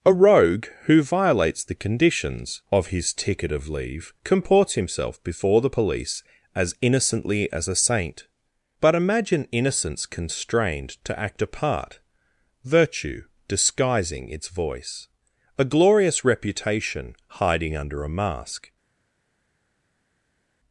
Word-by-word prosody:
A 185 - +8
rogue 180 - +6 0.2
who 155 0 +7
violates 180 +7 +1
the - - -9
conditions 100 - -1
of 100 -2 +2
his 90 -3 -2
ticket - - -4
of 75 0 -6
leave 70 +1 -9
comports 195 +1 +3
himself 90 - -5
before 95 +5 +2
the 135 - +1
police 135 - -3 0.3
as 90 -2 -2
innocently 115 -5 +1
as 80 +2 -4
a 95 - -4
saint; 100 -5 +1 0.5
but 155 +2 +5
imagine 185 - 0
innocence 125 +3 -1
constrained 85 - -4
to - - -7
act - - -6
a - - -2
part; - - -4 0.6
virtue 160 +4 +1 0.2
disguising 100 - +1
its 75 0 -10
voice; - - -8 0.5
a 135 - +4
glorious 175 +4 +4
reputation 105 -3 -2
hiding 80 -1 -1
under 70 0 -7
a - - -8
mask. 85 -7 -6
105 Hz, 115 wpm, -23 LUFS, -, 0.6 s, A